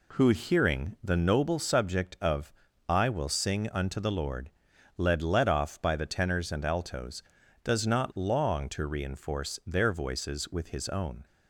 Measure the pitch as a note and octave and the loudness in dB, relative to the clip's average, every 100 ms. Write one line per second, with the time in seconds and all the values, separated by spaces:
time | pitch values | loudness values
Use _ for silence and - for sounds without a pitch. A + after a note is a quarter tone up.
0 | _ - C3 G2+ - F3 G#2+ C2+ D2 - | _ 4 6 6 2 4 4 2 -4 -8
1 | - F2 E2+ A#2 D3 E3 - C3+ F#2+ F#2 | 0 2 6 4 4 -2 2 2 2 -2
2 | F#2 - F2 D2 D2+ - _ _ - F2 | -2 -2 0 0 -4 -20 _ _ 0 2
3 | A#2+ G2 D2 - G2 G2+ A2 F#2+ F#2 - | 2 -2 -4 -2 -2 -2 -2 -2 -2 -2
4 | G#2+ F#2+ C#2+ B1+ C2 _ _ _ _ - | -2 -2 -2 -4 -10 _ _ _ _ 0
5 | F2 E2 E2 G#2 A#2+ D#2 D2 - F2 D#2 | 2 2 2 2 4 2 0 -2 -2 0
6 | D2+ - F#2 F2+ E2 D2+ D2 F2 E2+ C2 | -4 -2 0 0 -2 -4 -2 -2 -4 -10
7 | B1 - _ _ _ _ - A#2 A2 A#2+ | -10 -14 _ _ _ _ -2 0 2 0
8 | C3 - F#2+ B2+ C#3+ D#2 C#2 - D2 D2 | 0 -4 0 2 2 0 -4 -4 -2 -2
9 | C#2 C2+ - C#2+ C#2 - - F2+ A2+ E2+ | -4 -8 -6 -4 -6 -10 -2 2 2 2
10 | C2+ B1+ - D2 - F2 - C#2 - F#2 | -4 -4 -6 -6 -4 -6 -6 -8 -6 -4
11 | E2+ A#1+ C#2 _ | -4 -8 -16 _